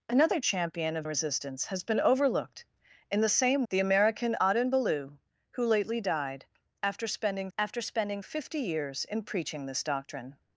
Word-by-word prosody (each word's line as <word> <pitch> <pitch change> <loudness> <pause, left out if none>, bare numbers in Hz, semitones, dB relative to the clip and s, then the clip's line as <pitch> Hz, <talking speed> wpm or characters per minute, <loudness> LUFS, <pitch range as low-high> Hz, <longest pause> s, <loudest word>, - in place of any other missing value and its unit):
Another 310 +8 +5
champion 170 - 0
of 155 -1 -5
resistance 140 -3 -1
has 185 -2 -4
been 220 +2 +1
overlooked 280 - +2 0.5
in 205 +1 +2
the 220 - +4
same 255 +4 +4
the 190 - +2
American 210 +4 +3
Adin 235 +7 +3
Ballou, 145 - 0 0.3
who 245 - -2
lately 225 +1 +1
died, 140 -8 -2 0.4
after 200 +3 -1
spending 195 -3 -2
after 210 +3 -1
spending 205 -3 -3
fifty 305 +7 -5
years 155 - -2
in 220 +1 -4
preaching 155 -8 -4
this 135 -1 -2
doctrine. 135 -2 -5
200 Hz, 155 wpm, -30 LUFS, 155-230 Hz, 0.5 s, Another